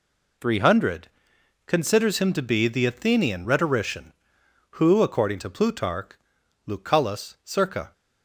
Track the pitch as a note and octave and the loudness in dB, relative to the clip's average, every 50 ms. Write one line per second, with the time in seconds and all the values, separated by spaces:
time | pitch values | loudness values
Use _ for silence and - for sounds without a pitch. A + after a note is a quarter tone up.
0 | _ _ _ _ _ _ _ _ - A#2+ A2+ G2 G#2 D#3 G#3+ A#3 E3 G2+ E2+ D#2+ | _ _ _ _ _ _ _ _ -2 -2 0 4 4 4 4 4 2 0 -4 -6
1 | - _ _ _ _ _ _ _ _ _ _ _ _ - - E3+ D#3 - - A3 | -12 _ _ _ _ _ _ _ _ _ _ _ _ -2 -2 -2 0 2 2 2
2 | A3+ A3 F3+ - G3 F#3+ F3+ D#3+ C3 A#2 A#2 G#2+ A2 A#2+ A#2 C3 B2 A#2+ - - | 2 2 -2 0 -2 0 -2 -2 -2 0 2 2 2 0 0 0 -2 -2 -2 -2
3 | - A3+ A#3 A#3+ F#3 B2 F#2+ F2 F2 G#2+ C3 C#3+ E3+ D3+ C3+ A2+ G2 - - - | -2 0 0 2 0 -2 -4 -6 -2 -2 0 0 2 0 0 -2 -2 -4 -8 -12
4 | - D#2 _ _ _ _ _ _ _ _ _ _ _ _ - - D#3+ E3 F#3 A3 | -14 -18 _ _ _ _ _ _ _ _ _ _ _ _ -4 2 4 4 4 4
5 | G3+ - - - G#2+ G2+ G#2 F#2+ - G2 F2+ - G#3 A3+ A3 - - F#2 E2+ F#2+ | 2 0 2 -2 0 0 -2 -6 -8 -12 -4 -2 -2 -2 -2 -4 -6 -4 -4 -6
6 | - _ - _ _ _ _ _ _ _ _ _ _ - G#2 F#2+ _ - D#3 D#3 | -10 _ -20 _ _ _ _ _ _ _ _ _ _ -10 -10 -10 _ 2 2 2
7 | C3+ G2+ G2+ - - - - _ _ - - G3 F#3+ F#3+ - F#2+ D#2+ - _ _ | 2 0 -6 -8 -12 -18 -20 _ _ -6 -2 -2 -2 -2 -4 -10 -10 -10 _ _
8 | _ _ _ _ | _ _ _ _